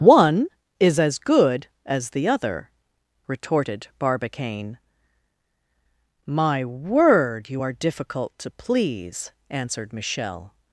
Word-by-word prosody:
"One 160 - +9 0.3
is 175 -4 +5
as 150 -4 +2
good 140 - +4 0.2
as 135 -3 -3
the 140 - -2
other," 270 +3 -2 0.6
retorted 135 -5 -3
Barbicane. 120 -4 -4 1.5
"My 145 -3 0
word, 135 - +3
you 135 0 -5
are 130 0 -3
difficult 160 +7 -4
to - - -10
please," 145 - -3 0.2
answered 120 -5 -6
Michel. 100 -3 -6
135 Hz, 100 wpm, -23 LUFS, 115-160 Hz, 1.5 s, One